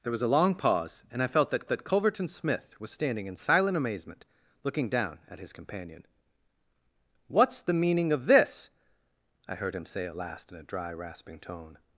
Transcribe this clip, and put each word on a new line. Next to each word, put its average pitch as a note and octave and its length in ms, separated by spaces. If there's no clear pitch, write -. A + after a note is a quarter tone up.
There B2 80
was A2+ 100
a A#2+ 60
long E3+ 280
pause, F2+ 560
and B2 100
I B2+ 60
felt D3 240
that - 180
that - 160
Culverton G3+ 420
Smith - 520
was A2 120
standing A2 360
in F#2 100
silent F#3 400
amazement A2 480
looking C3+ 260
down F#2+ 300
at F#2+ 100
his F2+ 140
companion. E2+ 520
"What's A3 320
the F3 120
meaning E3+ 380
of C3 140
this?" - 440
I - 80
heard F#2+ 200
him E2+ 100
say F#2 200
at E2 120
last F2 340
in F2 60
a D#2 60
dry, F2 300
rasping E2 460
tone. E2 400